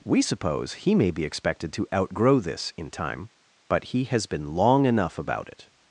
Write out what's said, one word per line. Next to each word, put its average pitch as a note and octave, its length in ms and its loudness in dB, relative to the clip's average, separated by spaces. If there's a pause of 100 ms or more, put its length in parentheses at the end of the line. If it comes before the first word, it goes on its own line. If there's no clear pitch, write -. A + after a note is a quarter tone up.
We D3+ 180 4
suppose C#2+ 520 -2
he - 220 0
may A2 160 4
be D2+ 140 -4
expected D#2+ 480 -2
to - 200 -4
outgrow G2 460 2
this E2+ 380 -6
in D#2 120 -10
time D2+ 400 -6 (420)
but F2+ 140 0
he B2+ 180 -2
has A#2+ 220 0
been D2 280 -6
long A#2+ 320 4
enough A2+ 320 2
about D2 300 -6
it. - 220 -20 (200)